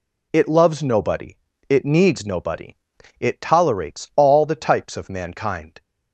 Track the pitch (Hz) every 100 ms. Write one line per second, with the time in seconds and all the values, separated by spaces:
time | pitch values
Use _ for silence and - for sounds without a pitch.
0 | _ _ _ 156 147 156 170 151 147 110
1 | 90 82 - _ _ _ _ 135 143 156
2 | 190 117 104 90 85 78 - _ _ _
3 | - _ 120 - - 165 170 101 76 -
4 | - - 143 147 151 156 - 123 - -
5 | 90 95 87 92 107 90 80 _ _ _
6 | _